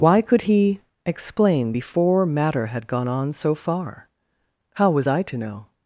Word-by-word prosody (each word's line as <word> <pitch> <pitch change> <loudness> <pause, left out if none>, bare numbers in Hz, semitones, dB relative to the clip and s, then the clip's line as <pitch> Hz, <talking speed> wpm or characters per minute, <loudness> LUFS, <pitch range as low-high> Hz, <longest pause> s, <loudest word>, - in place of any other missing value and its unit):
"Why 175 +8 +6
could 235 +1 +3
he 200 -1 +3 0.2
explain 170 - 0
before 175 +10 +1
matter 150 -6 -1
had 115 -1 -8
gone 125 0 -3
on 135 +3 -3
so 150 0 -1
far?" 170 +3 -6 0.7
"How 200 -2 +4
was 140 -3 +1
I 140 +7 +2
to 130 -10 -8
know?" 105 -2 -10
155 Hz, 165 wpm, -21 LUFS, 125-190 Hz, 0.7 s, Why